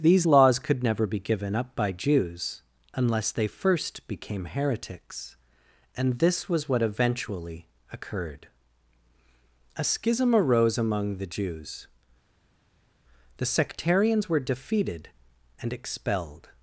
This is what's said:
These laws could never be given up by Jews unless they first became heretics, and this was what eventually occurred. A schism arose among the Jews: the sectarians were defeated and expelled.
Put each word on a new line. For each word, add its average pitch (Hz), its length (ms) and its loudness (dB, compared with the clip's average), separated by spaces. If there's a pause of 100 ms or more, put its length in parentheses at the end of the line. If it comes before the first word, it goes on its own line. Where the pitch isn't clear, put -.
These 165 260 6
laws 135 340 6
could 131 220 0
never 113 240 2
be 101 140 -4
given 101 360 -2
up 127 200 -4
by 104 160 0
Jews 90 720 0 (320)
unless 117 380 0
they 110 160 0
first - 600 -2
became 95 380 -6
heretics, 110 920 -6 (640)
and 127 220 0
this 175 280 2
was 160 220 -2
what 123 120 2
eventually 104 840 -2 (240)
occurred. 85 560 -8 (1300)
A 151 80 -4
schism 240 500 0
arose 120 440 4
among 104 400 0
the 92 100 -6
Jews: 85 600 -6 (1500)
the 127 80 -2
sectarians 196 800 0
were 160 120 2
defeated 127 680 -2 (540)
and 117 100 -2
expelled. 90 800 -6 (120)